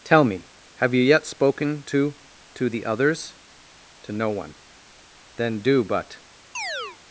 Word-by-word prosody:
Tell 160 -2 +7
me; 95 - -2 0.3
have 130 0 +1
you 125 - +5
yet 150 +5 +6
spoken 145 +1 0
to 140 +1 0 0.4
to 125 -1 -1
the 115 -3 -6
others?' 140 +8 0 0.7
'To 105 - -11
no 110 0 -1
one.' 100 -3 -8 0.8
'Then 115 -2 -2
do 130 +3 +4
but. 95 - -5
125 Hz, 135 wpm, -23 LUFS, 110-145 Hz, 0.8 s, Tell